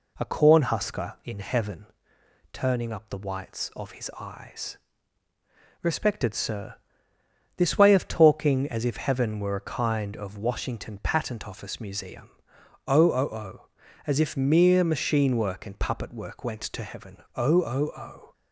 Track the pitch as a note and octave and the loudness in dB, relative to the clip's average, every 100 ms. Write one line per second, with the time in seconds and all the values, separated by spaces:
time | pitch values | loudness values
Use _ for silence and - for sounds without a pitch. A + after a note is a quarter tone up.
0 | _ - - - D3+ D#3+ B2+ A2 - - | _ -10 -6 4 8 8 6 -2 -2 -6
1 | F2 - - G2+ G2 B2 G#2 D#2+ - _ | -8 -10 -10 -10 -2 -2 -2 -8 -14 _
2 | _ _ _ _ _ - C3 B2 A#2 G#2 | _ _ _ _ _ -4 -2 0 -4 -8
3 | _ G2 G2+ F#2+ F#2 - - - G#2 - | _ -8 -6 -8 -8 -10 -10 -8 -12 -10
4 | - - G#2 - - - - - _ _ | -12 -10 -14 -14 -16 -14 -14 -14 _ _
5 | _ _ _ _ _ _ _ _ E3+ - | _ _ _ _ _ _ _ _ -4 0
6 | G#3+ - A2+ - - G#2 G2 - _ _ | -2 0 -4 -2 -6 -6 -8 -16 _ _
7 | _ _ _ _ _ - F3 - G3+ G3 | _ _ _ _ _ -2 0 6 6 6
8 | - - D#3+ D3 D3 C3 C#3 A#2 A#2+ - | 2 8 8 8 2 2 0 -2 -2 -2
9 | - C3 A2+ G#2+ G2+ G2+ - - A#2 A2 | -2 0 0 -2 -2 -4 -4 -2 0 0
10 | G#2 G2+ G2 G2+ A2 A#2 - A#2 - G2+ | -4 -6 -10 -4 -4 -2 -6 -6 -8 -6
11 | - D#3+ - A#2 G#2 G2 - - G#2 G2 | -2 -2 -4 -8 -8 -12 -12 -10 -8 -8
12 | F#2 A2+ G#2+ _ _ - - _ - C#3+ | -10 -14 -18 _ _ -20 -20 _ 2 4
13 | E3+ B2+ C#3 A2 G#2 - - _ - - | 6 4 -2 -4 -10 -14 -20 _ -20 -12
14 | - C#3 D#3 C#3 C3+ D#3+ F3+ F3+ E3+ D3+ | -2 0 0 2 4 6 6 4 2 -2
15 | - D3 C#3 A#2+ G#2 F2+ G#2 F#2+ - A#2 | 0 2 4 2 0 -4 -10 -4 -2 -2
16 | G2+ A#2 F2+ - A#2+ A2 - - G#2 - | -6 -8 -12 -8 -8 -6 -8 -8 -8 -10
17 | F#2+ F2+ _ - B2 F3 C#3+ C3 D3 - | -14 -20 _ -2 2 2 2 -2 -4 -6
18 | A2+ - - _ _ | -14 -16 -20 _ _